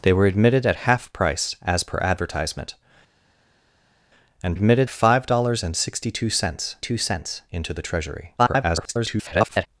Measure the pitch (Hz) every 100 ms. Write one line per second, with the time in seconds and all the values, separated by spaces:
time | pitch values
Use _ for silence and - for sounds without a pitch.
0 | 95 92 98 95 117 131 123 85 - 120
1 | - - 87 71 - - - 87 - -
2 | 90 92 87 78 78 - - - _ _
3 | _ _ _ _ _ _ _ _ _ _
4 | _ _ _ _ 92 90 104 120 131 -
5 | 113 127 127 120 120 117 85 - - -
6 | 117 - 110 - 95 - - - - 117
7 | - 87 76 - _ 87 80 80 - 85
8 | 76 - 82 - 120 139 87 85 - 117
9 | 113 107 - - - - - _